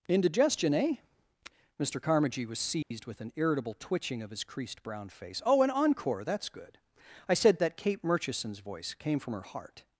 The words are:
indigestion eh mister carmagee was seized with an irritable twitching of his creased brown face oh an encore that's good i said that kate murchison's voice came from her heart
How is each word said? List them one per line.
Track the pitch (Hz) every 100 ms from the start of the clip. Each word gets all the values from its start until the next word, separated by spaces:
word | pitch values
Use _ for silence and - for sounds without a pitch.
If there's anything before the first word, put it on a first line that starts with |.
| -
indigestion | 190 180 170 285 - 160
eh | 147 294 262 _ _ _ _ - _ _ -
mister | 143 143
carmagee | - 156 147 131 113
was | 113
seized | - 165 - 113
with | - 104
an | 113
irritable | - 160 143 113 104
twitching | - 87 - 120
of | 107
his | 107
creased | - - 120 -
brown | - 104 98
face | - 90 95
oh | - 269
an | 262
encore | 269 302 285 139 98
that's | 110 202 -
good | - 87 _ _ _ - - -
i |
said | 180 226 175
that | 165 -
kate | 202 202
murchison's | 165 170 - 123 110 98
voice | 98 87 -
came | - 147 147
from | -
her | 104
heart | - - 85 - _